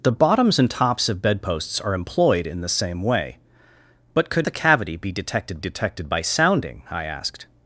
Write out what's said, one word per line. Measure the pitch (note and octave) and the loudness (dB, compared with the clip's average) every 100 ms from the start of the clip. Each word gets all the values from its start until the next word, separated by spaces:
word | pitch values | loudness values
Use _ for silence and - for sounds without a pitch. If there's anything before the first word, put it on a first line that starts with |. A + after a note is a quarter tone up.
The | C3+ | 0
bottoms | A#2 D#3 G#3+ A#3+ F3 | 4 4 6 4 4
and | B2 | 2
tops | - B2 A#2+ - | 4 0 2 -2
of | F#2+ | 0
bedposts | G#2+ G#2 G2 D#2+ - - | 0 0 -2 -4 -4 -6
are | G#2+ | -2
employed | F#2 F2+ - E3+ F2+ D#2+ | -4 -2 2 4 4 0
in | F2 | -6
the | F2 | -4
same | - F2+ F2 | -2 -2 -2
way." | G#2 A#2 C#2 - _ _ _ _ _ _ _ | 0 0 -2 -12 _ _ _ _ _ _ _
"But | - - | -2 0
could | E3 | -2
the | D#3+ | -2
cavity | - D#3+ D3 G2 E2 | -2 2 2 0 -6
be | G2 | -6
detected | F2+ - A2+ - E2 | -6 -4 -6 -6 -8
detected | F#2 - F#2+ - D#2 | -8 -4 -6 -6 -4
by | E2 | -4
sounding?" | - - E3 F#3+ D#2 A#1+ - | -2 2 2 2 -2 -14 -10
I | E2+ | -8
asked. | D#2 C#2+ - - - _ | -8 -8 -10 -12 -20 _